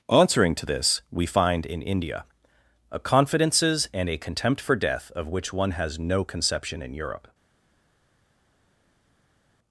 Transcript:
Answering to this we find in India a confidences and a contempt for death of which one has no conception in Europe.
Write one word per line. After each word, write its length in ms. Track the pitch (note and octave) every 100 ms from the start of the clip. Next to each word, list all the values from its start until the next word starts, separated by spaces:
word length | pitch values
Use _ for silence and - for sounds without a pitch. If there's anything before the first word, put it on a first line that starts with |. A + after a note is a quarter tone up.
| -
Answering 460 | D#3+ F3+ C3 F2+
to 100 | D#2
this 380 | D2 C2+ - - _
we 140 | E2+
find 400 | F2 G2 F2+ E2+
in 160 | D2 E2+
India 440 | D#2+ F#2+ D#2+ G1+ - _ _ _ _ _ _
a 80 | -
confidences 880 | - C3 C#3+ D#3+ D#3+ - E3 D#3 -
and 160 | F#2+ F2+
a 80 | D#2+
contempt 420 | - D#2+ A#2 C#3
for 160 | -
death 360 | A#2+ D2+ B1+ -
of 120 | - D#2
which 260 | F#2 -
one 180 | F#2 G2
has 280 | E2+ D#2+ D#2
no 260 | E2 F#2+
conception 560 | F#2 F2 - D#2 - E2+
in 120 | C2
Europe. 360 | C#2 D2+ - - _ _ _ _ _ _ _ _ _ _ _ _ _ _ _ _ _ _ _ _ _ _ _ _